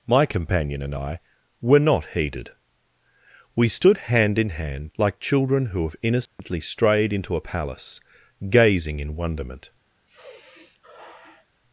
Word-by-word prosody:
My 130 +5 +5
companion 80 - -3
and 70 +1 -7
I 70 +4 -7 0.4
were 145 +5 +6
not 150 -1 +2
heeded. 70 -7 -5 1.0
We 120 0 +4
stood 185 - +3
hand 110 -3 +3
in 110 -2 +1
hand 75 -2 -8
like 105 -2 0
children 135 -1 +1
who 95 -5 -4
have 80 -1 -6
innocently 115 -7 -3
strayed 105 +5 +2
into 100 -3 -3
a - - -2
palace, 70 -4 -7 0.5
gazing 95 -10 +4
in 75 +1 -8
wonderment. 70 -7 -8
95 Hz, 125 wpm, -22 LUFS, 75-115 Hz, 1.0 s, were